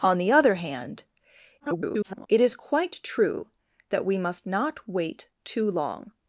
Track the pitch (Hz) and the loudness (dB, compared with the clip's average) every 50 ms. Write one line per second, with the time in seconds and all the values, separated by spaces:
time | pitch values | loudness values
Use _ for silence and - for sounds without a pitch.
0 | - 190 185 180 180 196 262 302 294 247 190 170 175 156 139 123 123 127 - - | 4 4 4 4 2 4 6 6 6 6 4 2 -2 -6 -6 -8 -8 -10 -12 -14
1 | - _ _ _ _ _ _ - - _ _ _ 294 285 - 160 - - - 214 | -16 _ _ _ _ _ _ -20 -20 _ _ _ -6 -6 -4 -4 -4 -2 -2 -2
2 | 208 - 190 - - - 220 226 247 247 - - - - 285 302 359 349 - - | -4 -4 -6 -10 0 2 4 4 6 4 2 -2 -4 0 0 0 0 -2 -6 -10
3 | - - - - 214 156 - - - _ _ _ _ _ _ _ _ _ - - | -10 -6 0 0 2 2 0 -4 -8 _ _ _ _ _ _ _ _ _ -4 -2
4 | - 185 196 190 180 175 185 - - 190 185 202 262 311 302 - _ - 180 185 | 0 0 0 0 -2 -2 -4 -4 -4 -2 -2 0 -2 -2 -4 -8 _ -6 -4 -2
5 | 165 160 - - - _ _ _ _ - - 233 214 208 175 170 147 123 90 - | -2 -2 -6 -10 -18 _ _ _ _ -6 -4 -2 -2 0 0 -2 -4 -4 -6 -8
6 | - - _ _ _ | -14 -18 _ _ _